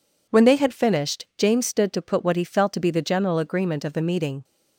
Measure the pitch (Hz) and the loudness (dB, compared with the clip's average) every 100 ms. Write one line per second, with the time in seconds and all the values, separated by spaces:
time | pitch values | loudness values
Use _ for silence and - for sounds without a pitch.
0 | _ _ _ 220 233 277 185 - 233 165 | _ _ _ 4 6 4 0 0 0 0
1 | 143 - - - 202 240 240 - 208 185 | -2 -8 -14 -2 0 0 -2 -2 -2 -4
2 | - 196 175 175 170 - 196 180 175 165 | -4 -2 0 -2 -2 0 0 0 -2 -2
3 | 147 185 196 160 156 180 185 147 151 160 | -2 -2 0 -2 -2 -2 -2 -4 -6 -4
4 | 165 175 151 139 - _ _ | -2 -2 -4 -8 -14 _ _